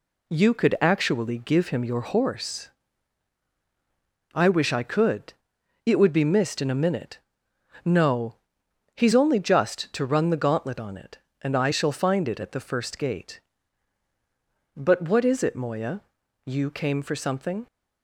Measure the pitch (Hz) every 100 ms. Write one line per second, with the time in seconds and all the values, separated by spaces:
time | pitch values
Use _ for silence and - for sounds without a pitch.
0 | _ _ _ 156 214 233 147 - 160 196
1 | - 123 117 120 120 156 180 131 120 120
2 | - 208 254 104 - - - _ _ _
3 | _ _ _ _ _ _ _ _ _ _
4 | _ _ _ 147 180 170 139 120 117 -
5 | 220 104 - _ _ _ _ _ - 202
6 | 196 156 147 202 185 - 135 131 165 123
7 | - - _ _ _ _ _ - 175 175
8 | 156 120 113 - _ _ _ _ _ -
9 | 233 233 302 233 170 175 101 - - -
10 | 135 151 165 160 143 160 135 123 107 95
11 | - - _ _ 139 131 131 151 156 135
12 | 185 196 143 101 - 135 - 127 - -
13 | 139 98 - - _ _ _ _ _ _
14 | _ _ _ _ _ _ _ - 139 180
15 | 165 226 247 262 151 - 120 110 113 190
16 | _ _ _ _ - 135 143 - 151 139
17 | 139 147 143 131 - 196 240 _ _ _